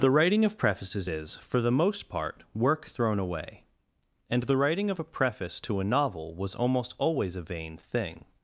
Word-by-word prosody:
The 135 - +7
writing 170 +10 +6
of 215 0 +2
prefaces 95 -1 0
is, 80 -2 -3
for 125 - -1
the 120 +1 +2
most 195 +9 +2
part, - - -5
work 140 +8 +2
thrown 110 -5 0
away; 90 -4 -5 0.6
and 120 0 +2
the 135 +1 +3
writing 160 +9 +3
of 190 - -2
a 160 - -3
preface 130 - -2
to 100 -3 -2
a - - -1
novel 100 - 0
was 95 +2 -5
almost 125 0 +1
always 115 - +1
a 90 - -5
vain 80 -1 -7
thing. - - -4
120 Hz, 190 wpm, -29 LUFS, 95-150 Hz, 0.6 s, The